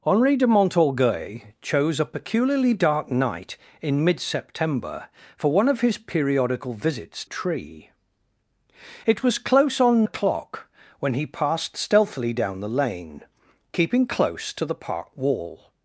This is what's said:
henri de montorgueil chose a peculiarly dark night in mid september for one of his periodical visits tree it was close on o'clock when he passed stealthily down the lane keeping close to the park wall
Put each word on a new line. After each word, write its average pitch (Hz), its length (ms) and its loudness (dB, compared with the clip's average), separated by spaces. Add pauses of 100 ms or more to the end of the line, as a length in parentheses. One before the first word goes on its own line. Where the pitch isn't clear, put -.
henri 240 320 4
de 254 120 2
montorgueil 135 920 2 (200)
chose 147 380 0
a 151 60 0
peculiarly 254 680 0
dark 156 380 0
night 120 440 -2 (280)
in 143 200 0
mid 170 160 2
september 123 880 -4 (280)
for 147 140 0
one 208 180 4
of 254 120 0
his 240 180 0
periodical 131 760 -2
visits 110 500 -6
tree 80 680 -8 (1120)
it 220 180 2
was 247 140 2
close 269 440 2
on 240 240 4
o'clock - 680 -2 (300)
when 139 160 -2
he 151 100 -2
passed 143 520 -4
stealthily 202 560 2
down 101 260 -2
the 101 100 -6
lane 92 540 -4 (500)
keeping 247 360 0
close 85 460 -2
to 160 120 -4
the 151 80 -6
park - 420 -8
wall 95 540 -4 (160)